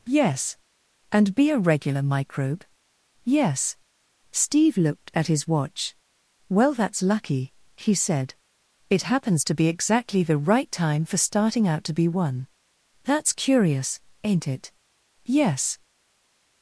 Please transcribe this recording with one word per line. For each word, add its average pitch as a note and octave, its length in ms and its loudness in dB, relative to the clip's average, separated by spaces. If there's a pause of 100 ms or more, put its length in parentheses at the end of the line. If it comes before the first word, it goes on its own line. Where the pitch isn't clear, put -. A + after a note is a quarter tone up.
"Yes." A#3+ 520 0 (540)
"And G#3 240 4
be C#4+ 140 4
a D4+ 100 0
regular D3 420 2
microbe?" C#3 640 -4 (580)
"Yes." A#3+ 540 0 (540)
Steve D4+ 460 2
looked D#3+ 360 -2
at D#3+ 140 0
his D3+ 200 -2
watch. - 480 -4 (540)
"Well, A#3+ 240 4
that's A3 300 -4
lucky," E3+ 500 -2 (220)
he - 180 0
said. C#3 420 -2 (540)
"It G3 140 2
happens F#3+ 420 0
to - 100 0
be D#3+ 120 2
exactly G3 560 0
the D#3+ 140 0
right G3 340 0
time D#3 340 -2
for F#3 120 -6
starting G#3+ 500 0
out D#3 180 -2
to D#3+ 80 -6
be E3 140 0
one. D3+ 400 -2 (560)
That's D4+ 300 0
curious, F3 680 0 (240)
ain't G3 240 0
it?" - 240 -8 (540)
"Yes." A#3+ 540 0 (800)